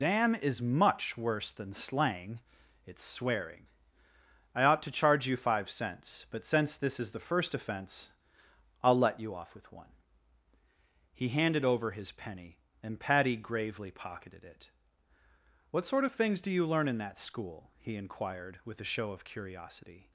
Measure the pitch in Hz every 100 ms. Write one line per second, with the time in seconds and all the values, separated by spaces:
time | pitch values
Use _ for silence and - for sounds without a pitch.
0 | 147 214 233 226 143 120 120 139 202 -
1 | - - 117 107 - - 98 98 - 135
2 | 143 90 92 117 _ _ _ _ - -
3 | - - 123 110 82 82 - _ _ _
4 | _ _ _ _ _ 123 135 156 - -
5 | 156 147 127 127 123 110 98 - 107 87
6 | - - - 113 - 156 147 - 139 -
7 | 110 113 - 175 160 131 - 98 98 -
8 | - _ _ _ - _ _ _ 127 127
9 | 117 107 110 90 87 101 - 90 85 -
10 | _ _ _ _ _ _ _ _ _ _
11 | _ - 127 139 165 156 131 120 113 104
12 | 98 - - 92 87 - _ _ 110 110
13 | - 143 131 117 107 113 110 104 98 -
14 | 92 87 87 87 87 80 - _ _ _
15 | _ _ _ _ _ _ _ 165 180 269
16 | 269 - 220 190 196 185 165 160 147 117
17 | 101 - - - 95 80 - _ - 107
18 | 98 - 98 92 90 90 117 107 98 -
19 | 110 95 - 113 98 92 85 - - 87
20 | -